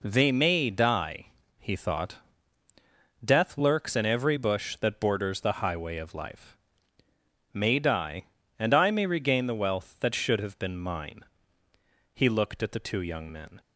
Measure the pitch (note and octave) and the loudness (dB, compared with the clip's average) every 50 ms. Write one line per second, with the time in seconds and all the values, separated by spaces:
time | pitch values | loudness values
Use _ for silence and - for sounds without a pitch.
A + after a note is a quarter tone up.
0 | - G#2+ G2+ B2+ C#3 C#3+ B2+ B2+ D3 E3+ F3+ E3+ D3 A#2 G2 G2 A#2 A#2+ A#2 G2 | -6 2 4 4 4 4 4 4 4 2 2 2 0 -2 2 2 2 4 4 0
1 | D#2+ D#2 D#2 - - - _ _ _ _ _ _ - - G2 - - F#2 E2 D#2 | -2 -4 -8 -12 -16 -20 _ _ _ _ _ _ -6 -6 -4 -4 -2 -4 -2 -2
2 | F2 - - - _ _ _ _ _ _ _ _ _ _ _ _ _ _ _ _ | -4 -6 -8 -20 _ _ _ _ _ _ _ _ _ _ _ _ _ _ _ _
3 | _ _ _ _ A#2 G#2+ C3 D#3 F#3 - - C#3+ C#3+ C#3+ D3+ D#3 - - - A#2+ | _ _ _ _ 2 4 4 4 4 0 -2 0 2 2 2 2 -2 -2 -2 0
4 | G#2+ G#2+ A2+ A#2+ C3 D3+ D3+ C#3+ B2 G#2+ G#2 G2+ - - - - - G#2+ G#2 _ | 2 2 0 2 0 0 0 0 0 0 0 0 -2 -8 -6 -2 -2 -2 0 _
5 | - G#2 G2+ F#2+ G2+ F#2+ F#2+ - - A2 G2+ - - F#2 E2+ E2+ E2 E2 E2+ D#2+ | 0 0 2 2 -2 -4 -4 -2 -2 -2 -2 0 -2 -2 -2 -4 -6 -6 -6 -8
6 | D#2+ D#2+ - E2 D#2 - - - - - - _ _ _ _ _ _ _ _ _ | -8 -8 -8 -10 -10 -10 -12 -18 -20 -20 -20 _ _ _ _ _ _ _ _ _
7 | _ _ _ _ _ _ _ _ _ _ _ G2 G#2 A2 B2 C#3+ D3 D3 A#2+ F#2 | _ _ _ _ _ _ _ _ _ _ _ 0 2 2 2 2 2 0 0 0
8 | D#2+ D#2 D2+ F2+ - _ _ _ _ _ _ _ A2 A2+ C3+ D3+ F3 G3+ G#3+ G#3+ | -2 -6 -8 -10 -12 _ _ _ _ _ _ _ 0 4 4 4 4 4 2 0
9 | G3+ F#3 F3 D#3+ C3 C#3 C3 B2+ B2 B2 A#2 G#2+ G2+ F#2+ F#2+ F#2 - - - _ | -2 -2 -2 -2 0 0 0 0 0 -2 -2 -2 0 0 0 -2 -4 -10 -8 _
10 | - A#2+ A#2 - - - A#2 G#2 G#2 G2+ - _ G2 F#2 F2+ F2+ F2 F2+ F2 D#2+ | -2 -2 -2 -2 0 0 0 0 0 -6 -6 _ -6 -6 -6 -4 -6 -4 -6 -6
11 | D2+ - - - - _ _ _ _ _ _ _ _ _ _ _ _ _ _ _ | -8 -10 -14 -18 -20 _ _ _ _ _ _ _ _ _ _ _ _ _ _ _
12 | _ _ _ - C3+ B2 A2 G#2+ G#2 - - - A2+ G#2 - A2+ - - - G2+ | _ _ _ 2 4 4 4 4 0 0 0 -4 -4 -4 -4 -8 -6 -4 -4 -4
13 | F2+ E2+ E2 D#2+ D#2+ D#2+ D#2+ D#2 D#2 D#2 F2+ G2 _ _ _ | -4 -4 -6 -8 -10 -10 -12 -14 -14 -16 -18 -20 _ _ _